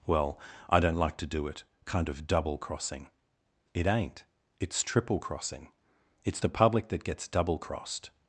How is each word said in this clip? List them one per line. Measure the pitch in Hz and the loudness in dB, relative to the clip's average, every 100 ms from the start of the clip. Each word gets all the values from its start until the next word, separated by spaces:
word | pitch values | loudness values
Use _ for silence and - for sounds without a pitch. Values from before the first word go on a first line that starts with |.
"Well, | - 80 73 - - - - | 4 2 2 -4 -14 -18 4
I | 87 | 6
don't | 85 | 6
like | 82 80 - | 4 0 0
to | 76 | -4
do | 78 73 | -4 -4
it. | - - _ | -8 -18 _
Kind | - 90 80 | -4 -2 -2
of | 71 78 | -4 0
double | 85 78 73 | 0 2 -4
crossing." | - 71 - 67 69 _ _ _ _ _ _ | -6 -8 -6 -8 -12 _ _ _ _ _ _
"It | 87 87 | 0 2
ain't. | 113 73 - _ _ _ _ | 2 0 -8 _ _ _ _
It's | 90 - | -6 -4
triple | - 123 - 98 | 0 0 2 -2
crossing. | - 69 - 67 73 _ _ _ _ _ | -2 -8 -8 -10 -14 _ _ _ _ _
It's | - - | -6 0
the | 92 | -2
public | - 113 110 - | 6 6 6 -2
that | 87 | -6
gets | - 78 - | -4 -6 -2
double | 90 87 80 | 0 2 0
crossed. | - - - - - _ | -4 -10 -8 -12 -12 _